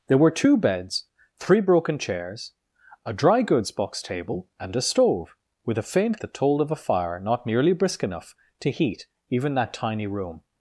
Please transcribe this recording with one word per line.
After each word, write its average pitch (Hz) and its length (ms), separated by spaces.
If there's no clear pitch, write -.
There 131 100
were 156 140
two 277 260
beds, 95 480
three 202 220
broken 170 360
chairs, 92 560
a 117 80
dry 185 280
goods 143 300
box - 300
table, 90 460
and 95 160
a 123 60
stove 156 540
with 113 120
a 107 60
faint 214 380
that - 120
told 147 280
of 151 100
a 156 40
fire 90 440
not 107 280
nearly 131 260
brisk 180 300
enough 87 320
to 147 100
heat 123 360
even 131 260
that 120 180
tiny 107 340
room. 92 340